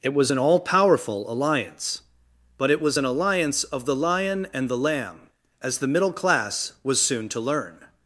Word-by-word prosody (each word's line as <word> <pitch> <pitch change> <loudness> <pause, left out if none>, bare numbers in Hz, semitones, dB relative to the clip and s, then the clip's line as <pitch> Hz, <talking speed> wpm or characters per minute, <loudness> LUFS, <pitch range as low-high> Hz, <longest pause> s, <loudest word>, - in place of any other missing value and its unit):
It 135 +2 -1
was 140 -1 +4
an 140 -2 +1
all 165 +7 +4
powerful 175 - +2
alliance, 135 - -2 0.5
but 135 - +1
it 150 +2 +3
was 150 -1 +1
an 145 -2 +1
alliance 165 +3 +1
of 135 -4 -8
the 145 -1 0
lion 190 +5 -1
and 130 -1 -3
the 125 - -2
lamb, 140 -3 -2 0.4
as 130 0 -2
the 135 - -2
middle 175 +6 +1
class 180 0 0
was 135 -1 +2
soon 120 -5 +1
to 115 - -4
learn. 145 +6 -5
140 Hz, 185 wpm, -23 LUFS, 130-175 Hz, 0.5 s, was